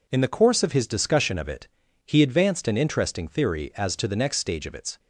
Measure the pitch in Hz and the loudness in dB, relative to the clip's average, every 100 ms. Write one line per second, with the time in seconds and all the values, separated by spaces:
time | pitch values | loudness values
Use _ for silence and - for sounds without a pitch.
0 | _ 131 131 - 226 233 185 139 113 110 | _ 0 0 4 4 4 0 0 -2 -4
1 | - 151 - 90 78 67 - _ _ _ | 0 0 0 -4 -6 -10 -14 _ _ _
2 | - 151 143 123 196 175 - 107 151 - | 2 4 4 4 2 0 -2 0 0 0
3 | 92 - 82 - 127 80 71 - 98 - | -2 -4 -6 -2 -2 -2 -6 -4 -4 -2
4 | 107 101 139 - - 82 73 69 - - | -2 -2 -2 -2 -4 -4 -6 -10 -12 -14